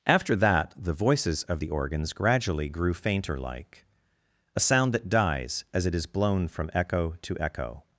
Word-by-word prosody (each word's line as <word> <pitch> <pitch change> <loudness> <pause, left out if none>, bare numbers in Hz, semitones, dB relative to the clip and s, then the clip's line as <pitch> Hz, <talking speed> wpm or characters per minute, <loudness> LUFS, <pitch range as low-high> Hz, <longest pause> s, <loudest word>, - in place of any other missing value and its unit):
After - - +5
that - - +4
the 85 - -4
voices 95 - +2
of 85 -3 -4
the 75 - -5
organs 75 +2 -3
gradually 105 - +1
grew 85 +3 -1
fainter 95 -4 -2
like 65 -1 -11 0.7
a - - 0
sound 130 -2 +5
that 120 - -2
dies 80 - +1
as 90 0 0
it 90 - 0
is 85 -2 -1
blown 100 -3 0
from 80 -1 -6
echo 90 -2 -1
to - - -6
echo. - - -6
85 Hz, 175 wpm, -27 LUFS, 75-100 Hz, 0.7 s, After